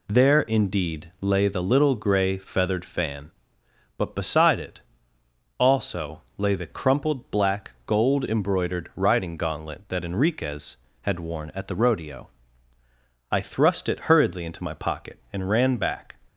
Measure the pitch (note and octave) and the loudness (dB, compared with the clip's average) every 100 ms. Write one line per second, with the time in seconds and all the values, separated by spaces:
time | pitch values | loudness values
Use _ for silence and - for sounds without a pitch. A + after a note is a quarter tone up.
0 | - G#2+ C3+ D3+ - A2 G2+ G2+ F2 D#2+ | 2 4 6 4 2 2 2 0 0 -4
1 | D#2 _ G2 G2 G2+ F#2+ F#2 C3 C#3+ A2 | -10 _ 0 2 2 0 2 4 4 2
2 | G#2 G2 F#2+ F#2+ - F#2+ F2+ F#2 - - | 2 2 2 -2 -4 -2 0 -2 -4 -4
3 | D#2 C#2+ D2+ _ _ _ _ _ _ - | -4 -6 -14 _ _ _ _ _ _ -6
4 | G#2 - F#2+ D#3 E3+ G#2+ D2 - _ _ | -4 -2 0 4 4 2 -6 -14 _ _
5 | _ _ _ _ _ _ B2+ C3+ - F2+ | _ _ _ _ _ _ 4 4 0 -6
6 | D2+ D#2+ _ - G2+ F#2+ E2+ - C3 C#3+ | -6 -10 _ -2 0 0 -4 -2 2 2
7 | D#3 C#3 - G#2 G2 G2+ - _ - G#2+ | 0 -6 -4 0 0 -2 -8 _ 0 2
8 | B2 C#3+ C3 A2+ G2 F#2+ F2+ F2+ E2+ - | 4 2 0 -2 0 0 0 -4 -6 -2
9 | G2 A#2 F#2 E2+ E2 D#2 D#2 D2 - F#2 | 2 2 -2 -4 -4 -4 -8 -12 -6 -6
10 | E2+ F2+ D#3+ E3 D2+ D2 - - _ _ | -2 0 0 0 -8 -6 -10 -14 _ _
11 | - F2+ E2 D#2+ D2+ F#2+ - F#2 B2 G2 | -4 -4 -4 -6 -6 -8 -6 0 0 0
12 | D2+ C2 - _ _ _ _ _ _ _ | -6 -12 -16 _ _ _ _ _ _ _
13 | _ _ _ G2+ - - D#3 - - G2 | _ _ _ -4 -2 2 2 2 -4 -4
14 | - D#3+ A2+ F2+ E2 - E2+ D#2+ - D2+ | 2 4 4 -2 -8 -6 -8 -4 -4 -4
15 | - - _ F#2+ F#2 A2 C3 B2 E2+ - | -10 -18 _ -6 0 2 2 0 -2 -4
16 | - - _ | -14 -20 _